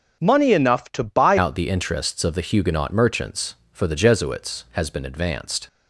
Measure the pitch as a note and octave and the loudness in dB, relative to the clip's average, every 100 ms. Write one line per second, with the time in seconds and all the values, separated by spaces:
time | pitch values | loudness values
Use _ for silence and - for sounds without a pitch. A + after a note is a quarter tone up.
0 | _ _ F3 C#4+ C#4+ F#3 B2+ B2 - - | _ _ 2 4 4 4 4 2 -2 -8
1 | A#2 - D3+ G3 E2+ D2 E2 F#2+ - - | -2 2 4 4 0 -2 -2 -2 -2 -4
2 | - - F2 D#2 F2 G#2+ F2 D#2+ C#2+ G2+ | -6 -4 -4 -2 -2 0 0 -2 -2 2
3 | A#2+ - - - - - _ - F2+ D2 | 0 0 -8 -8 -10 -12 _ -6 -4 2
4 | A#2 A2+ D#2 - - - - - D#2+ D2+ | 4 4 0 -6 -10 -14 -8 -6 -6 -6
5 | C2+ C#2 F2 C2 - - - _ | -10 -6 -6 -6 -8 -10 -10 _